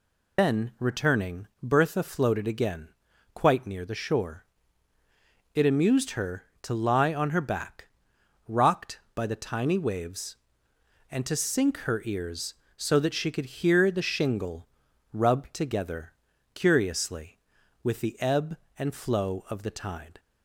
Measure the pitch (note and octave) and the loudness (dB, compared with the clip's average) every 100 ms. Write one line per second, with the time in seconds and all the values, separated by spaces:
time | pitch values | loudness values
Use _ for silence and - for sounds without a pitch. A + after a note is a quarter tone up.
0 | _ _ _ - F#3+ A2 A#2 _ B2 B2 | _ _ _ 2 2 2 -2 _ -4 0
1 | D3+ B2+ F#2 F2 G2 _ B2+ C#3 D#3+ F#3+ | 2 2 -2 -8 -16 _ 2 4 4 0
2 | E3+ - B2 G#2+ G#2+ A2+ A2+ E2 D#2+ _ | -4 0 2 2 -2 -2 -2 -4 -14 _
3 | _ _ _ - D#3 C3 G#2 F#2+ F2+ A2 | _ _ _ 2 2 2 -2 -8 -8 -8
4 | - C#3+ F2 E2 _ _ _ _ _ _ | -2 -2 -2 -10 _ _ _ _ _ _
5 | _ _ _ _ _ - C#3+ C#3 F3+ C4+ | _ _ _ _ _ 2 4 4 4 4
6 | C4 - F#2 F#2 _ _ - A#2 A#2 B2 | 2 -6 -6 -6 _ _ -6 -2 2 2
7 | D3 D3 D3 E3+ C3 F#2 - - - _ | 2 0 -2 -2 -2 -6 -6 -16 -20 _
8 | _ _ _ _ - A2+ C3 F3+ - - | _ _ _ _ -6 4 4 2 -10 -20
9 | _ - A2+ A2 - A#2 B2+ F#3+ C#3 F#2 | _ -6 -4 -4 -6 -4 0 0 -2 -4
10 | E2+ G2 - - _ _ _ _ _ _ | -8 -10 -12 -16 _ _ _ _ _ _
11 | _ C3+ B2+ D#3 - - C#4 C4+ - A2+ | _ -6 -4 -2 -2 2 2 0 -2 -2
12 | A2+ G2 F2 E2+ - - _ _ - D3 | -2 -4 -6 -8 -10 -12 _ _ 2 4
13 | D#3 - D#3+ D3 C3 - E3+ F3 F#3+ F3+ | 4 -2 -4 -4 -8 -2 4 4 4 2
14 | - - C#3+ A2 F#2 E2 - _ _ _ | -4 0 0 0 -4 -10 -16 _ _ _
15 | _ A2 A#2 B2+ - - D3 G#2+ F2 E2 | _ 2 2 2 -2 -8 -4 -2 -4 -8
16 | D#2+ _ _ _ _ - F3+ D#3 F#2+ E2 | -10 _ _ _ _ 0 4 4 2 -4
17 | - F2 D#2 _ _ _ _ _ B2 A2+ | -6 -8 -14 _ _ _ _ _ -4 -2
18 | A2+ - B2+ C#3+ D#3 D#3+ _ - C#3 - | -4 -2 0 0 -2 -12 _ -6 -6 -4
19 | - A2 F#2+ F#2+ - G#2 G#2 - G#2 E2+ | -2 -2 0 -6 -8 -8 -8 -8 -10 -10
20 | D#2+ - _ _ | -14 -20 _ _